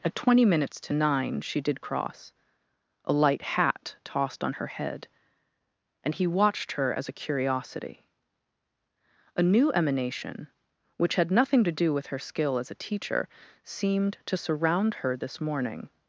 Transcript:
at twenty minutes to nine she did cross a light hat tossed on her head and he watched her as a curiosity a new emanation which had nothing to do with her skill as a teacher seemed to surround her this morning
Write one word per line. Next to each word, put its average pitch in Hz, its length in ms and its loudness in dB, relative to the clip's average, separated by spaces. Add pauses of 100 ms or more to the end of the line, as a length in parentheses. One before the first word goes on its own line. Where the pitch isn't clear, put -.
at 165 120 -2
twenty 247 300 6
minutes 156 360 2
to - 120 -4
nine 143 500 2
she - 180 -4
did 143 220 -2
cross - 500 -6 (720)
a - 80 -2
light 147 300 2
hat - 640 -2
tossed 139 400 -4
on 135 100 -2
her - 140 -8
head 143 400 -8 (960)
and 151 80 0
he 185 140 -2
watched 202 460 0
her 135 200 0
as - 160 -4
a - 40 -10
curiosity - 960 -4 (1300)
a 180 80 2
new 220 300 6
emanation 135 760 -2 (480)
which - 180 2
had 170 160 2
nothing 240 340 4
to 175 60 2
do 160 220 0
with 143 140 -2
her 135 120 -6
skill 139 420 -2
as 123 120 -6
a - 40 -8
teacher - 540 -4 (340)
seemed 196 640 0
to 190 120 -2
surround 165 580 0
her 127 200 -2
this 127 240 -8
morning 135 500 -4 (200)